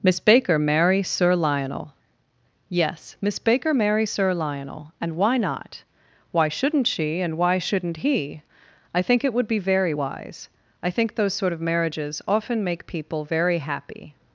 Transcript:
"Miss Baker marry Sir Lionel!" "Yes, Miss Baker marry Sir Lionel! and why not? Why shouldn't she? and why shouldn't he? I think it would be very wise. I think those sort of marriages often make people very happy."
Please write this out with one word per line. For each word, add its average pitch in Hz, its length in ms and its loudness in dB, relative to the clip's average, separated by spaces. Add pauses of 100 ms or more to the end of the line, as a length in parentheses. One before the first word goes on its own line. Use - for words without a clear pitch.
"Miss 185 160 2
Baker 214 380 4
marry 160 460 2
Sir 180 320 2
Lionel!" 143 580 -2 (760)
"Yes, 170 520 -2
Miss 202 160 -2
Baker 269 360 0
marry 220 320 2
Sir 196 300 0
Lionel! 147 680 -6
and 165 160 -4
why 220 200 2
not? - 460 -4 (480)
Why 160 160 4
shouldn't 269 400 0
she? 156 320 -2
and 160 180 -2
why 175 200 2
shouldn't 175 400 -2
he? 156 460 -2 (520)
I 175 60 4
think 233 240 2
it 254 80 2
would 226 140 0
be 220 120 0
very 190 340 2
wise. - 580 -6 (340)
I 180 80 -2
think 226 240 0
those 202 200 0
sort 185 180 0
of 160 80 -6
marriages 165 680 -2
often 214 360 0
make 175 220 -4
people 156 380 -4
very 165 360 0
happy." 143 560 -8 (180)